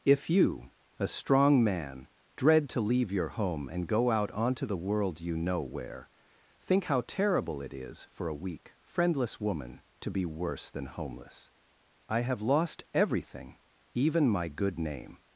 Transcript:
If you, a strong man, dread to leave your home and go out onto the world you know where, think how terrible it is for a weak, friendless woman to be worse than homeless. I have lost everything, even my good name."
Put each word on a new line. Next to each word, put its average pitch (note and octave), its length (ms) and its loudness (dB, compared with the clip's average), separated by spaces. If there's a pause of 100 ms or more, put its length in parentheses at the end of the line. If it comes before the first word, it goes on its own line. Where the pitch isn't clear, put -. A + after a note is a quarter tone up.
If C#3 280 4
you, F2 400 4 (260)
a G2+ 100 0
strong C#3 560 4
man, D2 440 -2 (280)
dread D3+ 340 4
to B2+ 120 -2
leave A2+ 300 2
your F2 180 0
home D#2+ 400 -2
and F2 180 -2
go A#2+ 220 2
out G#2+ 220 0
onto B2 340 -2
the G2+ 100 -2
world F#2 460 -2
you E2+ 160 -2
know E2+ 240 0
where, B1+ 480 -8 (500)
think F#3+ 260 0
how B2+ 200 0
terrible G#2+ 560 -2
it C2 100 -8
is C2 380 -10
for - 180 -6
a D#2+ 60 -2
weak, D#2+ 480 -8
friendless D#3 580 0
woman C#2+ 440 -4 (160)
to - 100 -6
be F#2+ 160 0
worse D#2+ 460 -4
than C#2 160 -6
homeless. - 640 -10 (580)
I A2+ 120 0
have A#2+ 200 -2
lost C#3+ 420 0 (120)
everything, F2+ 640 -2 (340)
even D3 340 2
my F2+ 200 2
good E2 320 -2
name." C2 400 -6 (160)